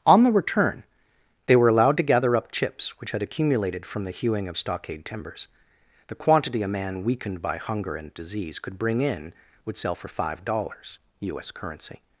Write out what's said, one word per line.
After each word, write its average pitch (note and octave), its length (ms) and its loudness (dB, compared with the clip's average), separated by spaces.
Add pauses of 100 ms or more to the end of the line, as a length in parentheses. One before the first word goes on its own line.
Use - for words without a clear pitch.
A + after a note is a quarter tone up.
On G3 180 10
the B3 80 6
return - 520 0 (600)
they B2+ 100 6
were A#2+ 120 8
allowed A#2 300 6
to E3+ 60 0
gather B2 320 4
up - 160 -2
chips - 480 -6
which - 120 -10
had G#2 100 -2
accumulated G#2 640 0
from - 180 -6
the F#2 80 -4
hewing G#2 360 -2
of E2+ 100 -6
stockade E2 480 -6
timbers. G2+ 420 -12 (600)
The - 80 -10
quantity C#3+ 460 2
a G2 60 -2
man, F#2+ 360 -4
weakened G#2+ 380 -2
by E2 160 -4
hunger F#2+ 380 -4
and D#2 180 -12
disease, E2+ 440 -8
could F#2+ 220 -10
bring A2+ 220 0
in F2 320 -4 (320)
would G#2+ 120 -4
sell F2+ 180 0
for - 120 -14
five D#2+ 360 -6
dollars, - 540 -6 (220)
U. E2 200 -6
S. - 120 -12
currency. - 500 -12 (180)